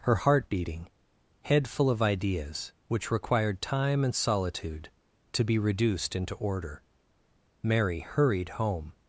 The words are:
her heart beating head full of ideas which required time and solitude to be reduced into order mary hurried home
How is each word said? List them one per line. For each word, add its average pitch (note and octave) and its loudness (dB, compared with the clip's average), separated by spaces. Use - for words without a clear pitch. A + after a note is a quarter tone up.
her A#2+ 4
heart C#3 2
beating E2+ -4
head D3 2
full C#3 0
of A2+ 0
ideas F#2+ -2
which - -2
required A2 0
time C#3 0
and B2 -2
solitude F2 -2
to A#2+ 0
be A2 2
reduced G#2 0
into F#2 -2
order F2 -4
mary A2 2
hurried G2+ 0
home F2+ -4